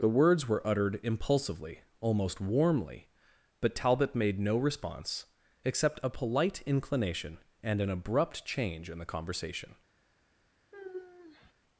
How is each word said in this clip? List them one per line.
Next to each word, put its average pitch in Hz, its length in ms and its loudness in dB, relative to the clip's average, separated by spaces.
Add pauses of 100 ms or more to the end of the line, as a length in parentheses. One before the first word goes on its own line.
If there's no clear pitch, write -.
The 110 80 4
words 147 380 4
were 110 180 0
uttered 101 380 2
impulsively, 107 760 -2 (180)
almost 104 420 0
warmly, 107 680 0 (520)
but 117 140 0
Talbot 127 400 2
made 104 240 2
no 104 180 2
response, 104 680 -4 (380)
except 147 360 0
a 127 80 -2
polite 135 520 -2
inclination 117 800 -2 (220)
and 104 200 0
an 98 80 2
abrupt 107 560 -2
change 82 440 -4
in 82 80 -10
the 82 140 -10
conversation. 82 640 -6 (2000)